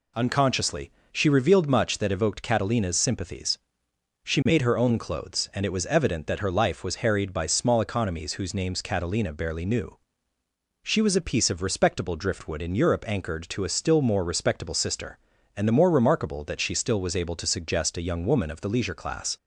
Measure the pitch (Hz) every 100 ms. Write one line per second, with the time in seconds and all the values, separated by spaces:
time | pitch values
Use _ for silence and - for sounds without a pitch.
0 | _ 117 120 143 135 - - 73 69 _
1 | _ - 156 139 127 196 147 123 90 -
2 | 101 95 107 - - 110 95 120 92 85
3 | - 110 90 - - - _ _ _ _
4 | _ _ - - - 160 123 107 123 113
5 | - 73 - - - 98 98 92 90 165
6 | 123 82 73 85 101 90 107 80 95 -
7 | 117 101 98 90 82 - 123 117 104 120
8 | 107 82 80 - 95 101 92 92 - 92
9 | 85 107 95 76 82 80 87 120 - -
10 | _ _ _ _ _ _ _ _ - 208
11 | 214 185 - 127 - 90 95 - 175 -
12 | 92 82 98 85 - 76 85 95 165 101
13 | - 104 90 82 85 - 90 - - 160
14 | 127 101 87 82 127 - - - 95 -
15 | 87 - _ _ _ - 107 117 180 151
16 | 117 160 85 71 76 80 - 87 - 107
17 | 90 92 85 85 92 95 82 87 80 -
18 | 85 85 92 139 78 - 101 120 101 82
19 | 76 62 - -